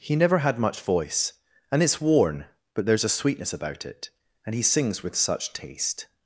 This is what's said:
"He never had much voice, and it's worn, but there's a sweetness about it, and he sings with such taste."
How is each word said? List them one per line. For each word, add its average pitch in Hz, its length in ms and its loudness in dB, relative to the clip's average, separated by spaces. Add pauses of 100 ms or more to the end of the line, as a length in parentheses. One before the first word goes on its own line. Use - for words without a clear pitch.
"He 151 120 0
never 175 240 4
had 139 180 2
much 110 240 0
voice, - 520 0 (380)
and 147 120 2
it's - 180 0
worn, 101 440 4 (280)
but 101 140 -2
there's 110 160 4
a 110 60 0
sweetness - 440 -2
about 76 320 -8
it, - 240 -12 (380)
and 113 80 -6
he 117 80 -2
sings 117 400 0
with 90 120 -6
such - 380 -2
taste." - 540 -8 (180)